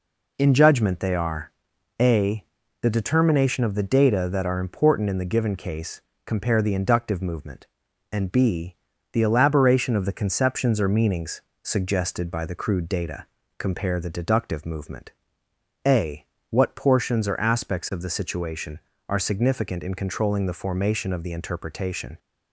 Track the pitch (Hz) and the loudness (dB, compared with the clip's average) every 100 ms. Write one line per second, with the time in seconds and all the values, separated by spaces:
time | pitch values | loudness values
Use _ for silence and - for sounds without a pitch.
0 | _ _ _ - 143 131 151 135 104 87 | _ _ _ 2 4 6 6 6 2 0
1 | 95 90 82 78 - _ _ _ _ - | 0 0 0 -4 -8 _ _ _ _ 0
2 | 127 113 98 110 _ _ _ _ 117 113 | 2 4 2 -2 _ _ _ _ 0 0
3 | - 160 165 147 135 - 117 101 98 131 | 0 2 4 4 2 0 0 0 2 4
4 | 139 98 90 95 90 92 92 - 151 123 | 4 4 0 -2 -2 -2 -4 2 2 2
5 | 104 95 90 113 110 98 92 80 82 - | 0 -2 0 0 0 -4 -6 -8 -8 -14
6 | _ _ - 110 117 113 107 98 98 120 | _ _ -6 -4 2 2 2 0 2 0
7 | - 90 90 82 71 67 - _ _ _ | 0 -4 -2 -6 -10 -16 -20 _ _ _
8 | _ 104 95 127 127 85 87 _ _ _ | _ -4 0 2 2 0 -6 _ _ _
9 | _ 117 110 117 143 143 131 131 - 110 | _ 0 2 4 4 4 4 4 2 0
10 | 95 - 101 - 131 - 123 107 98 107 | 0 -2 -4 0 0 0 0 2 2 2
11 | 113 87 80 - _ _ - 101 92 95 | 2 0 -6 -12 _ _ -4 -4 0 0
12 | 87 - 87 82 80 90 - 95 85 90 | -2 -4 -4 -4 -6 -4 0 0 0 -4
13 | 82 - - _ _ _ 98 90 95 90 | -4 -8 -16 _ _ _ -4 -2 -2 -2
14 | 85 87 85 113 - 76 80 78 71 65 | -4 -6 0 0 0 -6 -4 -8 -8 -14
15 | - _ _ _ _ _ _ _ 139 127 | -16 _ _ _ _ _ _ _ 2 2
16 | 80 71 _ _ _ 113 131 - 139 127 | 2 -6 _ _ _ -2 -2 0 2 2
17 | - 117 101 - 110 117 - 90 - 90 | 2 -2 0 -2 0 -2 -2 -6 -4 -6
18 | 90 - 92 90 82 80 - 76 _ _ | -4 -4 -4 -4 -4 -6 -10 -12 _ _
19 | - 98 - 98 123 131 98 90 80 95 | -4 -4 -2 0 0 0 -4 -4 -4 -4
20 | 95 - 107 101 95 87 95 92 101 110 | -4 -2 0 0 -2 -4 -4 -2 0 -2
21 | 95 90 85 85 - 85 82 - 92 87 | -4 -4 -4 -8 -6 -8 -8 -6 -6 -6
22 | 58 85 _ _ _ | -10 -14 _ _ _